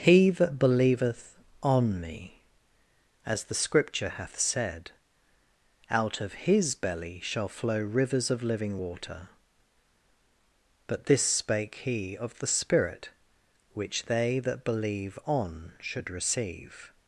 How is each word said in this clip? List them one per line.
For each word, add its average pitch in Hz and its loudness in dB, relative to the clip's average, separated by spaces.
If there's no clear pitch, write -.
He 190 10
that 170 2
believeth 127 2
on 123 2
Me, 82 -14
as 110 -4
the - -8
Scripture - 0
hath - -12
said, 85 -4
out 113 0
of - -6
his 185 4
belly 87 -6
shall 107 -4
flow 110 -2
rivers 123 0
of 120 0
living 107 -2
water. 87 -10
(But - -4
this 143 6
spake - -2
He 101 -4
of 117 -10
the - -6
Spirit, - 0
which 101 -6
they 120 0
that 123 -4
believe 104 -2
on 85 -2
should - -8
receive.)" - -6